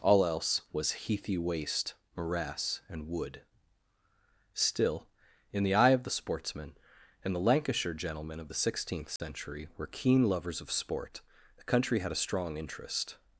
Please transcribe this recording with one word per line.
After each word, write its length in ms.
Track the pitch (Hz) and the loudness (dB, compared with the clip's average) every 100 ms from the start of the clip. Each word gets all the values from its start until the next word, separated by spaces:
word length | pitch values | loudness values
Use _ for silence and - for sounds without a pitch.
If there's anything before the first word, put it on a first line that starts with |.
All 240 | 95 101 | 8 8
else 360 | 87 80 - - - | 6 2 0 -4 -2
was 340 | 76 78 - - | -2 -2 -4 -2
heathy 300 | 104 - 90 | -2 0 0
waste, 560 | 85 80 73 - - - _ | 0 -2 -2 -4 -6 -10 _
morass, 680 | - 82 85 73 - - - - | -6 -2 -2 -2 -4 -6 -6 -8
and 180 | 82 76 | -8 -4
wood. 340 | 85 73 - _ _ _ _ _ _ _ _ _ _ _ | -4 -4 -8 _ _ _ _ _ _ _ _ _ _ _
Still, 540 | - - - 101 78 - _ _ _ _ | -4 -2 2 0 0 -8 _ _ _ _
in 80 | 101 | 0
the 120 | 98 | 4
eye 160 | 98 127 | 6 8
of 120 | 131 | 6
the 60 | 123 | 2
sportsman 640 | - - 80 - 76 71 - _ - - _ | -6 -4 -4 -4 -10 -12 -14 _ -20 -20 _
and 120 | 98 | -4
the 40 | 87 | 2
Lancashire 540 | 98 143 143 117 90 | 4 4 4 -2 -2
gentlemen 460 | 80 87 78 78 80 | -4 -4 -4 -6 -8
of 100 | 78 | -8
the 60 | |
sixteenth 560 | - - - - 78 76 | -2 -2 -2 -6 -6 -6
century 580 | - 80 73 - 73 78 - | -8 -8 -8 -10 -10 -10 -10
were 100 | 78 | -10
keen 360 | - 127 131 | 0 4 6
lovers 380 | 117 90 85 80 | 6 2 -2 -8
of 100 | 76 | -6
sport 480 | - - 76 - - _ _ - - | -6 -4 -4 -4 -14 _ _ -20 -18
the 160 | - | 0
country 300 | 123 123 113 | 0 2 -2
had 120 | 87 | -2
a 40 | 80 | -4
strong 420 | - 95 87 78 | -2 -2 -2 -6
interest. 580 | 78 - - - - - _ | -8 -10 -8 -8 -8 -12 _